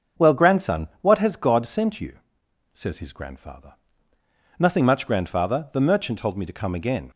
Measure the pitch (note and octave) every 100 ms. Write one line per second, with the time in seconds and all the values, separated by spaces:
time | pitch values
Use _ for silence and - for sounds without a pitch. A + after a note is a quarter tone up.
0 | _ _ D#3+ C#3 E3+ F#3+ - E2 D#2+ _
1 | F#3 G#3 G#3+ E3+ C3+ A#2 A#2+ - A3 G3+
2 | C#2+ - _ _ _ _ _ - G2+ D#2
3 | D2 - C#2 C2+ - C2+ - _ _ _
4 | _ _ _ _ _ _ F3 F3+ B2 C3+
5 | - G2+ F2 F2+ F2+ C3 D3 C3+ C#3+ G3+
6 | G3+ A2 G#2+ F#2+ F2+ - G2 F2+ A2+ B2+
7 | B1+